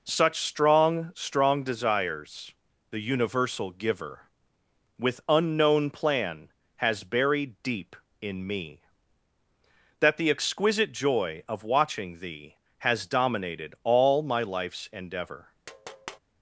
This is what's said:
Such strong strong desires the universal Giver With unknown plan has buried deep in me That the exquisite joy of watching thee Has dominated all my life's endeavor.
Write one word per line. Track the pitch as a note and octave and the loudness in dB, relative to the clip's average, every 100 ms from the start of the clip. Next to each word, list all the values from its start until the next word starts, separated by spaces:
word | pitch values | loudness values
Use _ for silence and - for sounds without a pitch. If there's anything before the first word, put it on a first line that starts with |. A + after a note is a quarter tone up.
Such | - - D#3+ - | -6 2 2 2
strong | - - D3+ D#3 D#3+ E3 E3 | -8 2 6 6 6 2 -6
strong | - - C#3+ C#3 C#3+ | -10 -4 2 2 2
desires | C3 A2+ A#2 G#2 F2+ D#2 D2+ - - _ _ _ _ | -2 -2 0 2 0 -6 -10 -16 -18 _ _ _ _
the | A2 | -8
universal | G#2+ C3 A2+ B2+ B2 - G2 | -4 0 0 0 -2 -2 -6
Giver | F2+ A2 F#2 D2+ C2 _ _ _ _ _ _ _ - | -4 -4 -2 -6 -12 _ _ _ _ _ _ _ -2
With | B2 B2 - | -2 -2 2
unknown | D#3 E3+ D#3 D3+ D3+ D3 | 2 4 2 4 4 2
plan | - D#3 C3+ F#2+ D#2 D#2 _ _ _ | -2 0 0 -2 -6 -14 _ _ _
has | A#2+ G#2 | -2 -2
buried | F#2 A#2+ C#3 D3 C#3 G#2+ | -2 0 2 0 -4 -6
deep | C3 A2+ F2 - _ _ | -6 -6 -8 -20 _ _
in | G#2 F#2+ F#2+ | -8 -6 -4
me | G2+ D#2 C#2+ _ _ _ _ _ _ _ _ _ _ _ _ | -6 -8 -16 _ _ _ _ _ _ _ _ _ _ _ _
That | D3+ D3 | 2 4
the | D#3+ | 0
exquisite | C#3+ - - G#3 G#3 G3 | 0 -2 0 0 2 -2
joy | B2 C#3 A#2+ F2 D#2+ - | 0 0 2 -2 -6 -8
of | G#2+ | -8
watching | A2 C3 D3+ - F#2 E2+ | 0 2 2 -2 -8 -8
thee | F2+ D2+ D2 _ _ _ | -10 -12 -16 _ _ _
Has | B2 A2+ | 0 0
dominated | F#2 C3 B2+ A2+ F2+ D#2+ D#2 - | 0 0 2 0 -4 -8 -12 -8
all | A#2 A#2+ C3+ C#3+ | 2 4 6 2
my | D#3 A#2 | 0 -2
life's | G#2+ F#2 F2+ - - | -2 -4 -6 -8 -14
endeavor. | G#2 F2+ F2+ E2+ D2 - _ - - - - - - _ _ | -12 -8 -8 -8 -12 -18 _ -20 -18 -18 -16 -16 -16 _ _